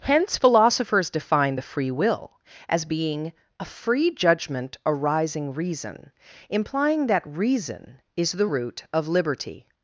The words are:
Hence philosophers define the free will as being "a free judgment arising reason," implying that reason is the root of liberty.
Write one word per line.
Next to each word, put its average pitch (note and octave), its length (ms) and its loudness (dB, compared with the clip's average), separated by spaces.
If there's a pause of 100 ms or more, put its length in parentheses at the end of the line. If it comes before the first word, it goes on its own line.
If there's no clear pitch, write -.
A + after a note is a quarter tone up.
Hence D#4 360 0
philosophers A3+ 720 4
define C#3 480 0
the B2+ 60 -4
free C3+ 280 -4
will D#3+ 480 -2 (300)
as E3 160 0
being D#3 480 -4 (260)
"a F#3 60 -10
free C#4+ 480 0
judgment D3 760 0
arising D3 640 0
reason," D3 600 -8 (360)
implying C#4 600 0
that G3 180 0
reason D3+ 760 -4 (160)
is E3+ 160 -2
the G3 140 0
root C3 400 -2 (100)
of D#3 140 0
liberty. D#3 580 -2 (180)